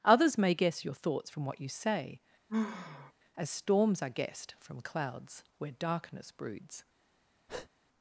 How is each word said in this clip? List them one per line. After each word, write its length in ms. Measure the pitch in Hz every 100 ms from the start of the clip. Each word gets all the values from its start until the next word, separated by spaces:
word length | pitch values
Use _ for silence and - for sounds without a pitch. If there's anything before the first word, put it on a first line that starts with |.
Others 340 | - 233 320 -
may 180 | 190
guess 280 | 175 175 -
your 120 | -
thoughts 340 | 135 175 135 -
from 160 | -
what 160 | 139 -
you 80 | 135
say, 520 | - 220 202 135 139 _ _ _ 220 208 185 165 143 139 _ _ -
As 120 | 151
storms 520 | - - 202 220 185
are 80 | 135
guessed 440 | 123 135 - - -
from 220 | - 139
clouds 600 | - 165 139 123 135 - _ _
where 140 | 147
darkness 580 | 127 165 170 - 131 -
broods. 540 | - 131 101 - - _ _ _ _ _ _ _ - - _ _ _